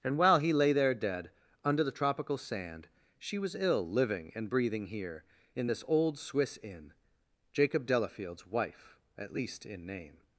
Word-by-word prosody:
And 135 +2 0
while 180 0 +8
he 160 +2 +2
lay 145 -1 +6
there 135 -2 +4
dead, 95 -6 -4 0.3
under 145 +2 +3
the 135 - -2
tropical 140 0 -1
sand, 90 -10 -8 0.3
she 205 - -5
was 195 -2 -3
ill 185 - +1
living 105 -6 0
and 110 -1 -6
breathing 115 -5 0
here, 90 -6 -8 0.3
in 125 -1 -2
this 115 -2 -2
old 160 -1 +3
Swiss 145 -3 -1
inn 85 -9 -15 0.6
Jacob 145 -1 +2
Delafield's 105 -8 -2
wife, - - -5 0.2
at - - -10
least - - -5
in 95 -5 -12
name. 90 -6 -11
125 Hz, 170 wpm, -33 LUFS, 95-145 Hz, 0.6 s, while